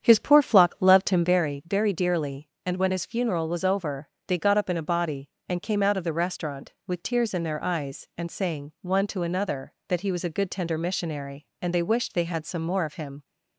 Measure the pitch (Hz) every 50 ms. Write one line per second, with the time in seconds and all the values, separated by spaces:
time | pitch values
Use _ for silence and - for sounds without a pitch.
0 | - - 226 - - - 294 302 277 - - 196 175 175 - _ 190 190 185 190
1 | - - 190 175 170 175 180 180 165 147 143 143 - - 202 196 220 214 180 -
2 | 180 180 175 165 151 143 135 131 - _ _ _ _ 185 180 175 190 185 190 180
3 | - - - 233 247 240 185 165 160 160 170 160 185 185 196 202 - 151 143 135
4 | 143 _ _ _ _ - 180 170 - 202 202 208 208 - 175 165 156 151 175 170
5 | 175 160 147 139 143 _ _ _ _ - 180 175 - - 214 208 202 202 208 196
6 | 160 175 151 165 175 185 - - - 151 139 135 - - _ _ _ - 180 -
7 | _ - 240 240 240 220 - 175 165 160 151 - - 185 175 160 143 139 143 -
8 | - _ _ - 170 170 - - 196 175 160 147 143 151 _ _ - 175 185 196
9 | 202 202 - 196 170 170 180 185 202 190 147 135 135 - _ _ _ _ 180 170
10 | - 196 180 175 - 170 156 - 196 190 - - 175 165 165 160 165 180 185 -
11 | 180 165 151 147 139 139 139 143 _ _ _ _ - 175 175 175 170 175 220 247
12 | - - - 180 170 165 180 160 151 - - 165 165 165 185 196 165 151 - -
13 | 156 139 139 143 _ _ _ _ _ _ _